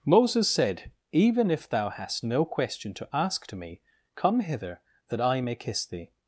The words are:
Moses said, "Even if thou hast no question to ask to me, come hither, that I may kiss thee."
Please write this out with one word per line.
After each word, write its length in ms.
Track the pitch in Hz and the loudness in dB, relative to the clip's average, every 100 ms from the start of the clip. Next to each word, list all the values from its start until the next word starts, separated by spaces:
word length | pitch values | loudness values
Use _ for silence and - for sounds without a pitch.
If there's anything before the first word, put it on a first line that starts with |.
Moses 440 | 139 190 240 233 202 | 6 6 6 2 2
said, 420 | - 117 90 - _ _ | 2 0 -2 -12 _ _
"Even 400 | 147 226 233 208 | 4 4 4 2
if 180 | 156 - | 0 0
thou 200 | 117 104 | -2 -2
hast 340 | - 98 - | -6 -8 -6
no 200 | 117 127 | -2 0
question 480 | 160 - 123 - 107 | 0 -2 -4 -4 -10
to 140 | 90 - | -10 -6
ask 320 | 143 185 - - | -2 -2 -4 -8
to 80 | |
me, 260 | 98 85 87 _ _ _ | -12 -10 -14 _ _ _
come 240 | - 180 240 | 0 2 2
hither, 420 | 180 135 90 87 _ _ _ | 0 -4 -4 -10 _ _ _
that 120 | 113 | 0
I 200 | 123 131 | 2 0
may 160 | 123 | -2
kiss 300 | 117 - 107 | -4 -6 -6
thee." 260 | - 87 82 _ | -6 -10 -12 _